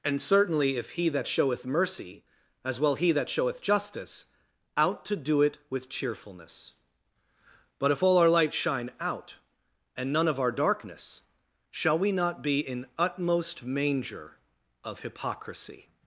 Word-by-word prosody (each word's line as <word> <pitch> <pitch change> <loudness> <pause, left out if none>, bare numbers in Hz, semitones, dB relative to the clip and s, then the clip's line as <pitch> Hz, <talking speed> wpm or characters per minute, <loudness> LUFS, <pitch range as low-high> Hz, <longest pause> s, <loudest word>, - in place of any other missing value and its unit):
And 140 -1 0
certainly, 155 -10 +4
if 120 - -6
he 175 -1 0
that 145 -2 -2
showeth 125 -2 +2
mercy, 170 - -1 0.4
as 130 -1 -2
well 150 -2 +3
he 170 +4 +3
that 150 - 0
showeth - - 0
justice, 205 - +1 0.5
out - - +2
to 205 - -1
do 150 -2 +1
it 145 0 +3
with 130 -1 -5
cheerfulness. 95 - -5 1.0
But 140 +1 +3
if 145 - -1
all 185 -1 +6
our 170 -1 +7
light 165 -2 +4
shine 125 -6 0
out, - - -5 0.6
and 130 +2 -3
none 160 +2 +3
of 140 -4 0
our 125 -2 +2
darkness, - - -1 0.5
shall 155 0 +2
we 200 +3 +1
not 175 -2 -1
be 145 -1 +1
in 130 -3 -5
utmost 175 -4 0
manger 140 +1 -2 0.5
of - - -9
hypocrisy? - - -6
150 Hz, 150 wpm, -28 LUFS, 130-175 Hz, 1.0 s, our